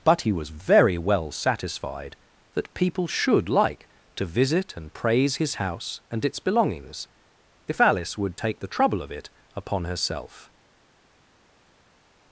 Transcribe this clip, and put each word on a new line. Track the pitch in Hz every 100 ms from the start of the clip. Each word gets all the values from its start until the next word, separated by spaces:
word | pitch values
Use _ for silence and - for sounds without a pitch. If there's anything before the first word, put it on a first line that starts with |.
But | - 175
he | 113
was | 90 73
very | 76 92 202 117 87
well | 85 98 78
satisfied | - 135 113 92 - 69 69 71 - _ _ _
that | - -
people | - 185 - 175
should | - - 180 87
like | 151 190 73 - _ _
to | -
visit | 92 90 131 165 190
and | - 78
praise | - 113 120 139 -
his | 156
house | - 95 85 - - _
and | 113
its | 135 -
belongings, | - 220 175 78 67 - - _ _ _ _ _ -
if | -
Alice | 226 101 85 -
would | 98 -
take | 110 -
the | 95
trouble | - 269 95
of | 71
it | 73 - _ _
upon | - - 98
herself. | 85 90 - 78 60 - - _ _ _ _ _ _ _ _ _ _ _ _ _ _ _ _ _ _